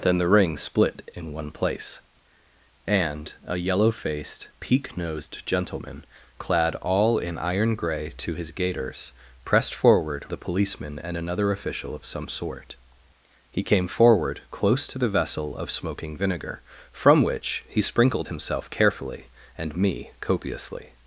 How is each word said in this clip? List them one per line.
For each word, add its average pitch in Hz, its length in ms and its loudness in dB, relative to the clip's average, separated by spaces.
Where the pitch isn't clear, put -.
Then 90 160 2
the 87 120 2
ring 90 280 6
split - 560 0
in 80 180 -10
one 76 200 -6
place; - 500 -4
and 78 480 -2
a 90 120 -4
yellow 92 340 4
faced, - 580 -6
peak - 380 0
nosed 80 480 -6
gentleman, 80 640 -4
clad 82 360 2
all 104 440 2
in 85 180 -4
iron 98 380 0
gray 78 420 -2
to - 160 -4
his 80 160 -4
gaiters, 87 640 -4
pressed - 300 2
forward 78 560 4
a 87 120 -8
policeman 87 580 -2
and 87 140 -4
another 90 340 0
official 73 460 -4
of - 100 -8
some - 220 -4
sort. - 480 -8
He 104 140 -2
came 92 240 2
forward 90 540 6
close 110 340 2
to - 140 -6
the 123 80 0
vessel 80 480 0
of 85 160 -4
smoking 78 440 -6
vinegar; 87 460 -4
from 147 320 6
which - 440 -2
he - 140 0
sprinkled 117 460 2
himself - 440 -4
carefully, - 580 0
and 80 180 -4
me 92 460 -2
copiously. - 720 -4